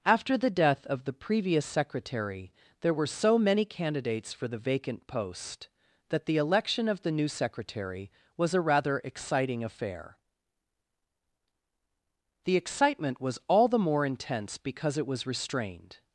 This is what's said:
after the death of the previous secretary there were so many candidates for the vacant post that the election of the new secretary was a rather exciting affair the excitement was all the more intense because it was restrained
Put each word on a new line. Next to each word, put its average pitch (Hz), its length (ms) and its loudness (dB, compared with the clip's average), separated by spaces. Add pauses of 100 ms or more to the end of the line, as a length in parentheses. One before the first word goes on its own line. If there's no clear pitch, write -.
after 226 300 4
the 247 140 2
death 160 380 4
of 131 160 -2
the 135 100 -4
previous 185 520 0
secretary 104 840 -4 (280)
there 170 140 2
were 151 120 2
so 220 320 4
many 208 280 4
candidates 135 680 -4
for - 140 -6
the 117 100 -6
vacant 131 480 -2
post - 640 -8 (420)
that 156 160 -2
the 156 120 0
election 202 520 0
of 202 120 -2
the 170 100 -2
new 151 160 0
secretary 98 840 -6 (260)
was 170 200 0
a 185 60 4
rather 143 420 2
exciting 131 600 -2
affair 95 540 -8 (2250)
the 185 120 4
excitement 175 640 0
was 131 160 -2 (100)
all 214 200 6
the 240 100 2
more 151 260 2
intense 123 540 -4
because 139 400 -4
it 147 80 -2
was 127 220 -4
restrained 98 720 -6 (180)